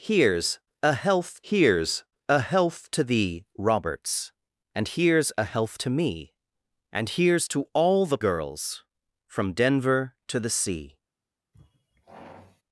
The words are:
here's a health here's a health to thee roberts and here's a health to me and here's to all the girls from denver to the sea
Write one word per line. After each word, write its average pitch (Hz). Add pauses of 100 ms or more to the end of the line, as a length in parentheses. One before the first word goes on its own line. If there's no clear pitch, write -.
here's 107 (220)
a 147
health 175
here's 107 (240)
a 143
health 170
to 160
thee 104 (100)
roberts 95 (420)
and 107
here's 160
a 107
health 113
to -
me 123 (560)
and 110
here's 175
to 139
all 190
the 139
girls 78 (420)
from 98
denver 131 (100)
to 123
the 110
sea 78 (1700)